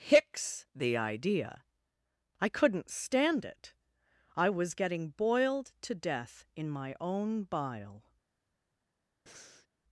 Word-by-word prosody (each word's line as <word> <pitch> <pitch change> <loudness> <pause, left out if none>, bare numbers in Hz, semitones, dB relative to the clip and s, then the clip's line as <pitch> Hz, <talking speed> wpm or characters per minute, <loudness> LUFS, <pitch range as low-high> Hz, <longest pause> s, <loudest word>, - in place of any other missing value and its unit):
Hicks 300 +1 +5
the 125 -3 +1
idea! 115 - -1 0.8
I 200 - +3
couldn't 215 - +3
stand 290 +5 +2
it; - - -15 0.6
I 175 +3 +5
was 175 -4 0
getting 175 -4 -2
boiled 255 - +2
to 240 - -4
death 160 - -5
in 155 -1 -5
my 135 -1 -7
own 205 +5 -2
bile. 110 - -6
175 Hz, 105 wpm, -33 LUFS, 135-225 Hz, 0.8 s, Hicks